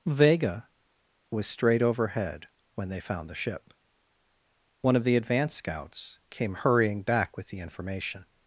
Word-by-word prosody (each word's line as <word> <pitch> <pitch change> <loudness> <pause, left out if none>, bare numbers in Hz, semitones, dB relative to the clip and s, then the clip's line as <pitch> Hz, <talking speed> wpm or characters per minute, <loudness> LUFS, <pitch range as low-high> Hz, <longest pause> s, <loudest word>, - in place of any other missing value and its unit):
Vega 150 - +4 0.6
was 110 -3 -1
straight 115 +1 +4
overhead 115 -2 -1 0.3
when 95 - -7
they 95 0 -7
found - - -7
the - - -13
ship. - - -7 1.1
One 130 -1 +4
of 120 - +3
the 125 0 +4
advance 125 +6 +1
scouts 80 -5 -1
came 105 -5 -4
hurrying 110 0 +3
back 115 +1 0
with 95 - -11
the 100 - -11
information. 95 +2 -8
115 Hz, 140 wpm, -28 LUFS, 95-125 Hz, 1.1 s, Vega